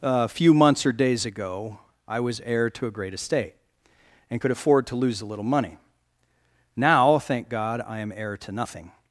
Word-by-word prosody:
A 125 -4 +2
few 165 +9 +5
months 150 -2 +6
or 135 - +3
days 125 -1 +1
ago, 105 0 -9 0.3
I 110 +2 -4
was 120 -2 -3
heir 115 -1 -1
to 125 - -6
a - - -7
great 95 -3 -8
estate, 95 - -3 0.8
and 120 0 -5
could 135 +2 0
afford 135 0 +3
to 125 - -8
lose 120 -4 -1
a - - -11
little 105 0 -10
money. 120 - -1 1.0
Now, 145 +4 +6
thank 125 -4 -5
God, 115 +1 -4
I 110 0 -9
am 105 0 -8
heir 105 -1 -8
to - - -14
nothing." - - -8
115 Hz, 190 wpm, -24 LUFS, 110-130 Hz, 1.0 s, months